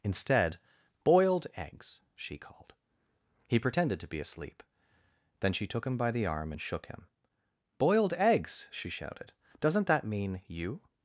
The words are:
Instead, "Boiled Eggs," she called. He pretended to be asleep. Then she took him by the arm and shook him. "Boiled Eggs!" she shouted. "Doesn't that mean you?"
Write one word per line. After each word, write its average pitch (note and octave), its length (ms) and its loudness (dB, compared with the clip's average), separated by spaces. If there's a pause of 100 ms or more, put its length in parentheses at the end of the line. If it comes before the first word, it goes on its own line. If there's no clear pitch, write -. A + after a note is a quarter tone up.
Instead, G2 560 2 (440)
"Boiled F#3 420 6 (100)
Eggs," - 460 -12 (140)
she - 220 -12
called. - 360 -20 (760)
He A#2+ 100 4
pretended A#2+ 420 0
to D2 80 -12
be D#2 120 -6
asleep. - 440 -10 (800)
Then F#2+ 120 2
she G2+ 140 -2
took A2 200 -6
him C3 100 -2
by A#2+ 140 0
the A2+ 160 -2
arm D#2 260 -2
and D#2 100 -8
shook - 260 -6
him. - 200 -16 (720)
"Boiled G3 360 4
Eggs!" F#3 560 2
she - 200 -10
shouted. - 420 -10 (280)
"Doesn't F3 260 2
that D3+ 180 2
mean G2+ 420 -4
you?" F2 340 -6 (240)